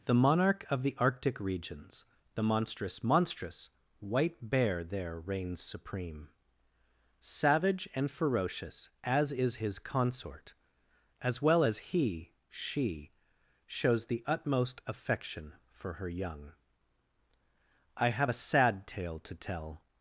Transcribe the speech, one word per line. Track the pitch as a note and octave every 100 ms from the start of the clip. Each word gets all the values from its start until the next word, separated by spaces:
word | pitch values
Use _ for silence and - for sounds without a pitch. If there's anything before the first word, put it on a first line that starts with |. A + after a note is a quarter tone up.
The | -
monarch | B2 C3+ E3+ F#3+ F#3+ -
of | C3+
the | C3+ -
Arctic | B2+ B2+ C#3 B2+
regions, | G2 F#2 - D2+ - - - _ _
the | -
monstrous | A2 A2 A2 - G2 -
monstrous | A2+ D#3 F3 - E2+ - - _ _ _
white | G2+ A#2+ E3 -
bear | A2 C3 A2+ F2
there | E2+ G2 F2 E2
reigns | E2+ F#2+ F2+ F2
supreme. | - - - G2 F2 D2+ D2+ _ _ _ _ _ _ _ _ _
Savage | - - D3 D#3 F#3 F#3+ -
and | C3+ C#3
ferocious | - D#3 A#2 F#2 - E2 - - _
as | - C3+ D3
is | B2+ B2+ -
his | A2 G2
consort, | - C3 B2 B2 - C#2 - _ _ _ _ _ _ _
as | B2+ A#2
well | D3 E3+
as | C3 A2 -
he, | F3+ B2+ E2 E2 _ _
she | - - D3 A#2+ D#2 D2+ _ _ _ _ _ _
shows | - C3+ A#2 -
the | A#2 -
utmost | D#3+ D3 C3+ B2 - -
affection | A2 - A2 - - D2+ - _
for | _ F#2+
her | F#2 F#2
young. | F2 F#2 D#2 D2 - _ _ _ _ _ _ _ _ _ _ _ _ _ -
I | B2
have | A2+ C3+
a |
sad | B2 - D3 B2 G2
tale | - - F2 E2
to | -
tell. | E2 - F2 D#2 D2+ _ _